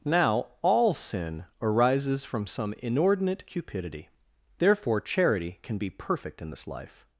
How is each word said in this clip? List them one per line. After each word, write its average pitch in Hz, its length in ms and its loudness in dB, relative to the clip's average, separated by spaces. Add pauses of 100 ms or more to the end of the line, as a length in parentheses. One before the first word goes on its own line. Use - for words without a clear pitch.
Now 147 440 2 (160)
all 214 320 4
sin 82 500 -4 (160)
arises 131 600 2
from 107 240 -4
some 104 320 -4
inordinate 185 680 0
cupidity. 80 640 -8 (500)
Therefore 170 420 4
charity 101 640 0
can 110 140 -4
be 95 140 -2
perfect - 500 -6
in 80 100 -8
this 71 180 -12
life. 69 400 -12 (140)